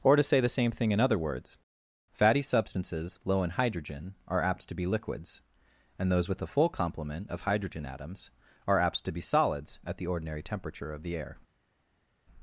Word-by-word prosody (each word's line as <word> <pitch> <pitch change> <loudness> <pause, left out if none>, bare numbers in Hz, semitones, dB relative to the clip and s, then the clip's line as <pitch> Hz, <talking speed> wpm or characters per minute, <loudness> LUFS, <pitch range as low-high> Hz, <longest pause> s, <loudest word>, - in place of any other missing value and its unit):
Or 135 +1 +9
to 145 - +6
say 140 -1 +6
the 120 -1 +3
same 120 -1 +4
thing 115 -1 0
in 105 - +2
other 120 -3 +5
words, 75 -7 -5 0.5
fatty 110 +6 +5
substances 90 - 0
low 95 0 +2
in 85 - -2
hydrogen 90 - -3
are - - +1
apt - - -1
to - - -8
be 90 - -2
liquids 95 -6 -4 0.6
and 95 0 +1
those 90 -1 +3
with 95 - -3
a - - -3
full 155 +4 +4
complement 80 - -5
of - - -6
hydrogen 100 -6 -2
atoms 75 +8 -10 0.4
are - - +5
apt - - +1
to - - -2
be 85 - -6
solids 75 -2 +2
at - - -6
the 90 - -6
ordinary 80 -4 -4
temperature 75 0 -7
of 75 0 -10
the 85 -1 -4
air. 75 -4 -8
90 Hz, 195 wpm, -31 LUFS, 80-110 Hz, 0.6 s, Or